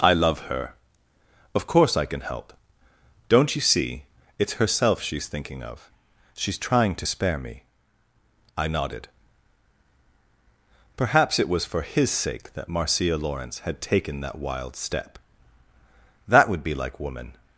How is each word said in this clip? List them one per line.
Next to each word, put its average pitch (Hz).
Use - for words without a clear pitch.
I 90
love 82
her 64
of -
course 165
I 73
can 71
help. -
Don't 135
you 143
see, 64
it's 104
herself 110
she's -
thinking 67
of 58
she's -
trying 113
to -
spare 85
me." 62
I 78
nodded. 69
Perhaps 135
it 80
was 85
for -
his 135
sake -
that -
Marcia 85
Lawrence 69
had -
taken 76
that 69
wild 65
step. -
That 117
would 85
be 76
like 65
woman. 62